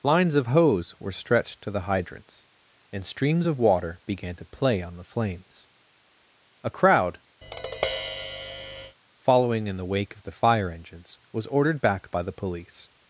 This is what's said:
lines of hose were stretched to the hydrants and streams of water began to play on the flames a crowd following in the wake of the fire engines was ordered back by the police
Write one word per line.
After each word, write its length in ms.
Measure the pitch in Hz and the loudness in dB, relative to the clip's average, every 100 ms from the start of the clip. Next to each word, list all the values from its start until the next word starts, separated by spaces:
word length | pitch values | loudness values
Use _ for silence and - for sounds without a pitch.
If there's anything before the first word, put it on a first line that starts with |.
lines 320 | 139 165 180 | 4 4 4
of 120 | 143 120 | 2 4
hose 520 | 147 165 95 85 - | 4 6 4 -2 -8
were 120 | 98 | -10
stretched 500 | - - 117 - - | -8 2 2 2 -10
to 80 | - | -6
the 120 | 101 | -6
hydrants 680 | 90 95 87 - - - _ _ _ _ _ | -2 -2 -2 -12 -20 -20 _ _ _ _ _
and 140 | 101 | -10
streams 420 | 92 - 139 165 | -10 -2 0 2
of 140 | 170 139 | 0 2
water 400 | 113 90 85 82 | 4 4 -2 -8
began 320 | - 98 90 | -8 -6 -6
to 100 | 85 | -10
play 380 | - - 135 101 | -14 -2 0 0
on 140 | 87 87 | -4 -14
the 60 | |
flames 680 | 92 120 107 87 - - - _ _ _ _ _ _ _ _ _ | -10 -4 -4 -6 -14 -20 -20 _ _ _ _ _ _ _ _ _
a 60 | 120 | -10
crowd 500 | - 185 151 90 87 _ _ - - - - - - - - - - - - - - - _ _ _ | 2 4 6 2 -4 _ _ -18 -12 -10 -4 -4 -4 -8 -10 -12 -12 -12 -14 -14 -16 -18 _ _ _
following 500 | - 127 123 113 104 | 4 4 4 0 -2
in 80 | |
the 160 | 95 92 | -4 -2
wake 240 | 98 101 | -2 -2
of 80 | - | -8
the 80 | - | -16
fire 400 | - 117 113 92 | 2 4 4 0
engines 480 | 82 82 85 87 - _ | -6 -16 -20 -20 -20 _
was 160 | 113 110 | -8 -2
ordered 340 | 139 147 151 | 0 2 2
back 300 | 110 98 - | 0 0 -4
by 100 | 87 | -4
the 120 | 87 | -4
police 580 | - 98 87 90 - - _ | -6 -6 -6 -10 -18 -20 _